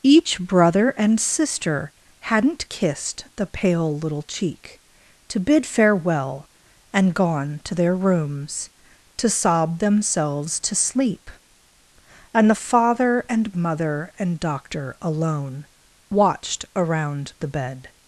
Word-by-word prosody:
Each 295 - +7
brother 180 +4 +4
and 215 +1 +3
sister 305 +6 0 0.3
hadn't 245 +8 +1
kissed - - -3
the 205 - -3
pale 165 -4 -1
little 150 -1 -5
cheek, - - -7 0.5
to 225 - -3
bid 295 +9 +3
farewell, 165 - +1 0.5
and 190 -3 +4
gone 150 -5 -1
to 195 - -6
their 175 0 +2
rooms, 155 -6 -2 0.5
to 235 - +2
sob 165 -4 +2
themselves 165 -8 +1
to 205 - -1
sleep; 240 0 +1 1.0
and 220 -1 +6
the 220 - +6
father 240 +2 +2
and 225 -3 -1
mother 165 -2 -3
and 175 -6 -3
doctor 145 -3 -6
alone 155 -4 -4 0.4
watched 200 -2 +1
around 155 -6 -2
the 160 - -6
bed. 135 -2 -7
175 Hz, 115 wpm, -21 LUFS, 150-215 Hz, 1.0 s, Each